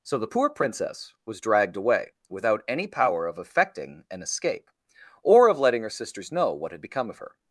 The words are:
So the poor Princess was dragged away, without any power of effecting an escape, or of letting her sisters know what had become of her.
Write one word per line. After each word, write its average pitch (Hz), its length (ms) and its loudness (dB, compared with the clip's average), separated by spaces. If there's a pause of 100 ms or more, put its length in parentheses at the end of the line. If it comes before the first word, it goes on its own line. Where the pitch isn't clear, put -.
So - 140 -2
the 110 100 -4
poor - 240 0
Princess - 640 -6 (120)
was 110 160 -12
dragged 104 360 2
away, 101 360 0 (160)
without 107 400 0
any 151 180 -4
power 90 400 0
of 85 120 -6
effecting 82 720 -4
an 92 120 -12
escape, - 480 -6 (520)
or 233 260 8
of 175 100 2
letting 123 240 4
her 110 80 -8
sisters - 400 -12
know 156 220 0
what 78 200 -8
had 80 100 -14
become 120 280 -6
of - 100 -16
her. - 180 -18 (140)